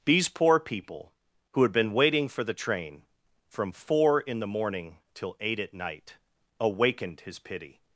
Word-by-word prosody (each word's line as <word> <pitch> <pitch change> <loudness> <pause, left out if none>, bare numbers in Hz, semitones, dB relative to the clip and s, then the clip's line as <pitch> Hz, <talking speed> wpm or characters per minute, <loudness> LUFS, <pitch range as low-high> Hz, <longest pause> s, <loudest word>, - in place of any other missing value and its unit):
These 165 +4 +6
poor 165 -1 +5
people 110 - -10 0.4
who - - +1
had 125 - +5
been 110 -2 +2
waiting 145 +3 +4
for 120 - -5
the 115 -1 -5
train 75 -6 -5 0.4
from 95 - -5
four 155 - +3
in 120 -4 -6
the 105 - -5
morning 100 -6 -5 0.2
till - - -9
eight 110 +1 -2
at 100 - -6
night, - - -10 0.4
awakened 115 - 0
his - - -13
pity. - - -13
115 Hz, 165 wpm, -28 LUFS, 100-145 Hz, 0.4 s, These